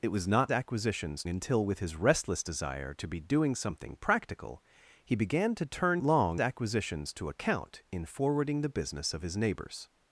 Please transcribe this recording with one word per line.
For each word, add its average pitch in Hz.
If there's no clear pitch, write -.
It 107
was 92
not 113
acquisitions 107
until, 104
with 98
his 80
restless 101
desire 69
to -
be 82
doing 135
something -
practical, -
he 120
began 156
to 180
turn 175
long 120
acquisitions 107
to 78
account -
in 85
forwarding 147
the 147
business 76
of 78
his 87
neighbors. -